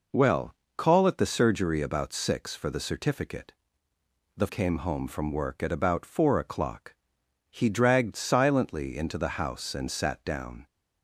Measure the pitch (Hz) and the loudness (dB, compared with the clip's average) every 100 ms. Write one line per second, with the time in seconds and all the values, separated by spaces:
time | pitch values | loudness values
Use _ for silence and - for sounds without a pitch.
0 | _ 117 135 73 62 _ _ - 160 180 | _ 4 4 4 -2 _ _ 0 6 6
1 | 190 - 104 - 117 101 87 78 71 73 | 6 2 -2 4 4 4 0 0 0 -2
2 | 69 - - 76 - - 78 71 - 78 | -4 -4 -2 -4 -6 -8 -6 -4 -6 -4
3 | 151 - - - - _ _ _ _ _ | -4 -4 -8 -8 -14 _ _ _ _ _
4 | _ _ _ - 101 - 90 80 82 71 | _ _ _ -4 -4 0 0 0 -2 -4
5 | 65 - 78 73 67 - 80 80 92 85 | -4 -4 -4 -2 -4 -4 -4 0 0 0
6 | - - 156 101 - - 69 55 - _ | -2 0 2 2 -2 -4 -4 -6 -20 _
7 | _ _ _ _ _ - 117 95 123 131 | _ _ _ _ _ -2 -2 4 4 4
8 | 113 - - 127 139 135 110 78 67 62 | 2 -6 0 2 4 2 0 -4 -6 -4
9 | 78 82 76 - 73 60 - 69 65 - | -4 -2 -4 -2 -6 -6 -8 -6 -6 -2
10 | 76 67 - 69 64 60 - _ _ _ | -4 -4 -6 -6 -8 -14 -20 _ _ _